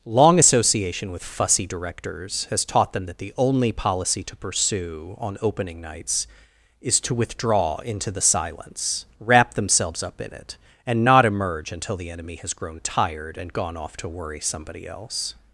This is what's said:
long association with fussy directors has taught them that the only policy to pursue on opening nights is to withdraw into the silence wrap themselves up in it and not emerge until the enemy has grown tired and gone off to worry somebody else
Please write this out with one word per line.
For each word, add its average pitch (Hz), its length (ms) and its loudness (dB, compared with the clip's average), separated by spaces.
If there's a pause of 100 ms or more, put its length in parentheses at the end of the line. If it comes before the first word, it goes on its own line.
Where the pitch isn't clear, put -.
long 143 340 8
association 107 720 4
with 87 140 -10
fussy - 420 0
directors 87 840 -8
has - 140 0
taught 110 280 2
them 98 140 -4
that 87 120 -14
the 98 180 -10
only 127 360 2
policy 92 500 -2
to - 140 -12
pursue 87 800 -4
on 98 240 -8
opening 95 400 -2
nights 80 460 -6 (560)
is - 180 2
to - 140 -2
withdraw 107 640 2
into 107 340 -6
the 95 100 -6
silence - 880 -2 (120)
wrap 120 360 6
themselves 95 480 0
up - 180 -10
in - 140 -8
it - 220 -16 (280)
and 117 220 2
not 131 200 8
emerge 95 460 0
until 87 240 -6
the 87 160 -8
enemy 82 240 -10
has - 180 -10
grown 82 300 -10
tired 80 540 -2
and 87 160 -10
gone 85 240 -4
off 76 180 -8
to - 140 -8
worry 80 320 -8
somebody 85 440 -8
else 92 500 -8 (180)